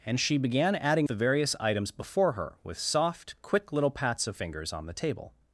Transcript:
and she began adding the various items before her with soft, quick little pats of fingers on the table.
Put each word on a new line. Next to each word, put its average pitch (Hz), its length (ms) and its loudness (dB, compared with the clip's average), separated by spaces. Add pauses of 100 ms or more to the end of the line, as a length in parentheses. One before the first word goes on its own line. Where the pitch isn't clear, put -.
and 120 140 0
she 147 180 2
began 135 380 2
adding 151 320 2
the 123 80 -2
various 135 460 2
items 104 300 0
before 175 420 0
her 92 320 -6
with 87 140 -8
soft, - 640 -2
quick - 300 0
little 143 180 2
pats 123 360 -2
of 104 120 -8
fingers 82 400 -6
on 80 140 -8
the 85 80 -8
table. - 400 -4 (200)